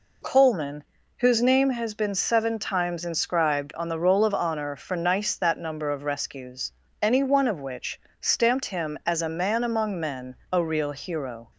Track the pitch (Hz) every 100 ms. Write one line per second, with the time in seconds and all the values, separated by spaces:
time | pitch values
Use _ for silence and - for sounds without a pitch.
0 | _ _ - 262 269 190 143 147 - _
1 | _ _ 247 226 247 262 269 240 233 208
2 | 208 190 - 233 220 220 - 185 175 170
3 | 175 160 - 175 156 143 143 - 170 160
4 | 175 190 214 180 170 156 147 139 - 175
5 | 175 190 208 - 175 - 165 156 151 139
6 | 143 139 - 139 127 127 - _ _ _
7 | 214 254 269 277 269 165 135 127 - -
8 | _ _ - - 233 262 - 185 156 151
9 | - 165 160 160 190 226 240 226 214 185
10 | 156 131 127 127 _ 180 165 156 147 139
11 | - 160 131 117 117